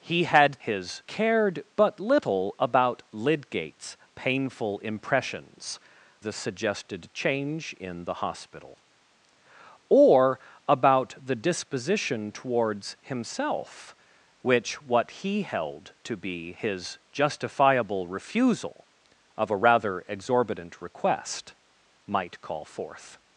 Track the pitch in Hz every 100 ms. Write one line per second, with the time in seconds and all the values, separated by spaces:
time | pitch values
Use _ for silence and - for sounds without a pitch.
0 | - 143 135 151 143 139 - 101 90 -
1 | - - 220 226 208 151 - - 208 -
2 | 208 285 131 98 95 - 127 127 127 117
3 | _ 107 123 156 131 98 78 _ - -
4 | _ - 135 135 131 - 110 101 110 110
5 | - 135 - 87 69 - - - _ -
6 | _ _ 107 - 123 92 107 101 - 95
7 | - - 165 139 139 160 - - 92 87
8 | 87 87 92 82 - 80 67 67 _ _
9 | _ _ _ _ _ - - - _ 247
10 | 285 135 131 127 - - - 143 139 131
11 | 123 - 131 123 165 170 - 135 127 208
12 | - 117 104 - 131 120 110 104 - -
13 | - 127 113 - 294 73 - - - -
14 | _ _ _ _ 123 123 - - 139 120
15 | 113 - 190 208 180 101 78 73 90 _
16 | - 107 92 87 82 87 113 92 87 -
17 | _ - 147 - 127 - 135 131 101 98
18 | 87 95 - - 254 190 - - _ _
19 | _ _ _ - 104 101 117 117 104 92
20 | - 101 95 123 110 92 85 - 87 -
21 | 196 117 - - - - _ _ _ _
22 | - 101 90 - - 78 - - 80 -
23 | - - _